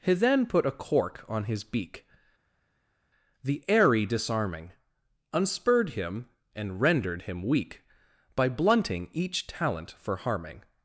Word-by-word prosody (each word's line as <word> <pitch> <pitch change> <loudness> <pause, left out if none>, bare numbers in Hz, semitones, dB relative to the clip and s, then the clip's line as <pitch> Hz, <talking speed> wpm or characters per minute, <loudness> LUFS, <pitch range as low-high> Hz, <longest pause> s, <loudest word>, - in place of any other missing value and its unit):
He 185 - +4
then 245 +6 +4
put 175 -8 +3
a 135 - +2
cork 135 - -1
on 110 0 -3
his 105 -1 -4
beak, 110 -4 -7 1.3
The 140 +2 -3
airy 200 - +6
disarming, 110 -7 -3 0.6
Unspurred 195 +5 +2
him, 105 +1 -6 0.3
and 100 -3 -7
rendered 110 - +3
him 90 -3 -8
weak, 135 +10 -1 0.5
By 130 -1 +3
blunting 150 - +2
each 180 +3 -2
talent - - -4
for - - -5
harming. - - -5
125 Hz, 125 wpm, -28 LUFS, -, 1.3 s, airy